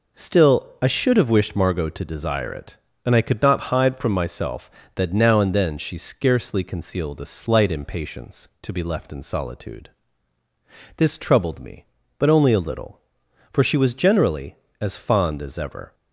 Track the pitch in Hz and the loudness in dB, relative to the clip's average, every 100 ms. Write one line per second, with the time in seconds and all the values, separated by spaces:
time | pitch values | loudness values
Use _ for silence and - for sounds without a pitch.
0 | _ - - 175 151 123 - - 135 - | _ -14 0 6 6 4 0 -2 -2 0
1 | - 233 123 110 101 101 92 87 80 - | 2 2 4 2 2 0 0 0 -4 -4
2 | 78 78 78 71 58 50 - - _ _ | -8 -6 -4 -4 -6 -10 -16 -20 _ _
3 | 123 120 - 110 139 135 - 131 131 131 | 2 2 2 2 2 2 0 2 2 0
4 | 117 95 87 - 76 62 - - _ - | -2 0 -2 -4 -6 -6 -14 -20 _ -6
5 | 92 98 117 110 98 98 87 73 - 82 | -2 2 4 4 4 2 0 -4 -8 -8
6 | - - 135 123 - 101 92 87 - - | -10 -2 0 0 0 -4 -4 -6 -6 -6
7 | 78 71 - - - 110 101 78 71 90 | -6 -8 -10 -8 0 2 2 -2 -6 -8
8 | 76 - 58 - - _ - 87 85 78 | -8 -12 -14 -16 -18 _ -8 -6 -4 -6
9 | - 71 - 80 64 60 - 55 58 _ | -8 -12 -6 -6 -6 -10 -14 -16 -18 _
10 | _ _ _ _ _ _ _ - - - | _ _ _ _ _ _ _ -20 -20 -2
11 | 156 - - 127 85 76 62 - _ _ | 0 0 2 2 2 -8 -16 -18 _ _
12 | _ _ 143 156 139 107 80 - - - | _ _ 2 4 6 4 0 -8 -12 -18
13 | _ _ _ _ _ - 131 147 131 117 | _ _ _ _ _ 0 0 2 0 2
14 | 180 214 113 76 71 _ _ _ 104 - | 2 4 2 -2 -10 _ _ _ -6 -6
15 | - 107 85 73 71 76 71 50 50 _ | 0 2 2 -2 -8 -8 -8 -10 -16 _
16 | _ | _